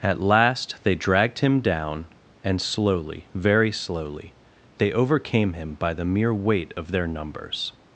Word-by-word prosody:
At 95 Hz, -3 st, +1 dB
last 115 Hz, +5 st, +3 dB
they 95 Hz, -3 st, +3 dB
dragged 100 Hz, +8 st, +2 dB
him 135 Hz, -1 st, +3 dB
down, 80 Hz, -6 st, -2 dB, 0.4 s
and 95 Hz, -1 st, 0 dB
slowly, 95 Hz, -5 st, -1 dB
very 105 Hz, +3 st, +4 dB
slowly, 80 Hz, -8 st, -7 dB, 0.5 s
they 100 Hz, -1 st, +3 dB
overcame 120 Hz, -, +1 dB
him 80 Hz, -2 st, -10 dB
by 85 Hz, +2 st, -2 dB
the 85 Hz, +2 st, -6 dB
mere 105 Hz, +6 st, +1 dB
weight 100 Hz, -5 st, -1 dB
of 90 Hz, -1 st, -9 dB
their 90 Hz, -3 st, 0 dB
numbers. 75 Hz, -2 st, -6 dB
95 Hz, 150 wpm, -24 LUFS, 85-110 Hz, 0.5 s, very